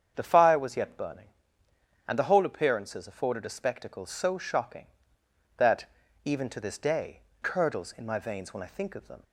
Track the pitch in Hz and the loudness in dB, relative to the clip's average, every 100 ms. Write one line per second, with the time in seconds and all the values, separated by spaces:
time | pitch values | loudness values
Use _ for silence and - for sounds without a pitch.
0 | _ - - 170 165 156 131 - 101 - | _ -12 6 8 8 6 0 -4 -4 -6
1 | 90 90 98 _ _ _ _ _ _ _ | -10 -10 -20 _ _ _ _ _ _ _
2 | - 123 139 196 175 - 151 110 98 101 | -4 -2 4 4 4 0 0 0 -4 -12
3 | 90 - 127 117 95 - 127 120 107 - | -14 -6 -4 -4 -8 -4 -6 -6 -12 -12
4 | 92 - 185 185 - 143 - - - _ | -12 -4 -2 -2 -2 -2 -2 -16 -20 _
5 | _ _ _ _ _ _ 120 101 - _ | _ _ _ _ _ _ 4 4 -2 _
6 | _ _ 147 139 127 - 104 - 147 156 | _ _ -4 -4 -4 -6 -8 -4 -2 -2
7 | 87 - _ _ - 185 156 101 87 - | -6 -14 _ _ -6 0 0 0 -8 -12
8 | 113 107 117 98 92 104 92 - 98 107 | -6 -4 -4 -8 -10 -12 -12 -8 -8 -8
9 | - - _ | -16 -20 _